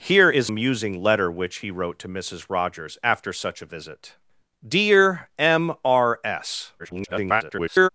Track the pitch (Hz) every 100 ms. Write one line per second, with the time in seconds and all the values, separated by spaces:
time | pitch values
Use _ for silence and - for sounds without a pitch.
0 | - 196 180 139 110 107 127 117 107 92
1 | 101 107 90 85 90 - 107 90 87 85
2 | 92 92 - 87 - 92 90 85 78 -
3 | 120 110 101 - 98 - 78 85 80 -
4 | - _ _ _ _ _ 113 170 208 196
5 | 190 175 - - 156 165 165 - 131 127
6 | 120 117 107 82 - - - _ 85 90
7 | 98 98 95 107 78 101 82 190 185